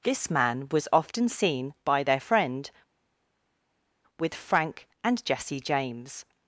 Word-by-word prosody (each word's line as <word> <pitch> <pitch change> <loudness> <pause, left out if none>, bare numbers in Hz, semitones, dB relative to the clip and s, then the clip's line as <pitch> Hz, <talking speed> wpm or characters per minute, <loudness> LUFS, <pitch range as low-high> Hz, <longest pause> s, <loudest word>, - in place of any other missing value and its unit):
This 255 +2 -1
man 120 +3 +1
was 155 -1 +1
often 230 +10 +3
seen, 145 - -1
by 140 0 +3
their 135 -1 +3
friend, 140 - +1 1.5
with 165 -1 -2
Frank 160 -2 -1 0.2
and 235 +1 +1
Jesse 140 -2 -2
James. 130 -2 -4
140 Hz, 120 wpm, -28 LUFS, 135-185 Hz, 1.5 s, often